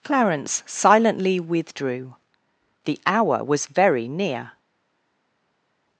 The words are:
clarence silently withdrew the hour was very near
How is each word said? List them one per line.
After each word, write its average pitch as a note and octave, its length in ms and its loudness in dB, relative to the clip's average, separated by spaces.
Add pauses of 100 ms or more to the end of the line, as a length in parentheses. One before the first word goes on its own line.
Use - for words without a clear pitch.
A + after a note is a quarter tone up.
clarence G#3+ 600 -2
silently F#3+ 720 2
withdrew C#3 760 -6 (720)
the D3+ 200 -4
hour E3+ 380 0
was C#3 260 -2
very D3 400 0
near C3+ 460 -6 (1500)